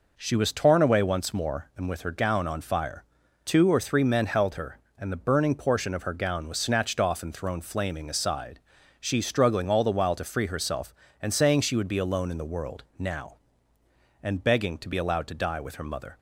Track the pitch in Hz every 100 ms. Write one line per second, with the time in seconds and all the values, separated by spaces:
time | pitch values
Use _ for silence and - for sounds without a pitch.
0 | _ _ - 117 107 - 151 165 147 110
1 | 95 92 - 98 78 69 - - 90 87
2 | 87 80 110 107 85 80 - 87 76 -
3 | _ _ _ _ - 160 185 143 - 143
4 | 131 117 110 113 98 - 73 - _ _
5 | 101 90 - 139 151 143 139 120 98 90
6 | - 85 95 87 80 78 - 117 107 -
7 | 95 82 85 - 95 87 - 107 98 78
8 | 76 - 98 71 62 - _ _ _ _
9 | - 123 - - 123 104 90 110 113 98
10 | 92 85 80 127 98 87 - 69 - _
11 | _ _ 107 - 147 147 - 120 95 98
12 | 92 95 90 85 78 87 78 78 _ -
13 | 92 78 64 - _ _ _ _ _ _
14 | _ _ 104 98 113 120 101 80 92 90
15 | 85 82 78 80 87 80 69 - 78 69
16 | 62 -